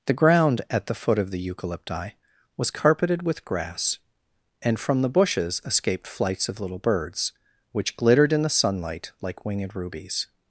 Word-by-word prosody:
The 135 Hz, -, +3 dB
ground 155 Hz, -2 st, +6 dB
at -, -, -2 dB
the -, -, -2 dB
foot 110 Hz, -2 st, +1 dB
of 95 Hz, -1 st, -2 dB
the 90 Hz, 0 st, -5 dB
eucalypti 90 Hz, -1 st, -7 dB, 0.4 s
was -, -, 0 dB
carpeted 170 Hz, +3 st, +3 dB
with 165 Hz, -3 st, -3 dB
grass, -, -, -2 dB, 0.6 s
and 115 Hz, -2 st, 0 dB
from 135 Hz, -2 st, +1 dB
the 130 Hz, -, +2 dB
bushes 125 Hz, -, +2 dB
escaped 95 Hz, -, +1 dB
flights 95 Hz, 0 st, -2 dB
of -, -, -7 dB
little 90 Hz, -2 st, -6 dB
birds, 100 Hz, -7 st, -1 dB, 0.4 s
which -, -, -2 dB
glittered 135 Hz, +6 st, +6 dB
in 155 Hz, -, +3 dB
the 155 Hz, -, +1 dB
sunlight 85 Hz, -, 0 dB
like -, -, -8 dB
winged 100 Hz, -1 st, -5 dB
rubies. 90 Hz, -4 st, -5 dB
110 Hz, 165 wpm, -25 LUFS, 90-150 Hz, 0.6 s, ground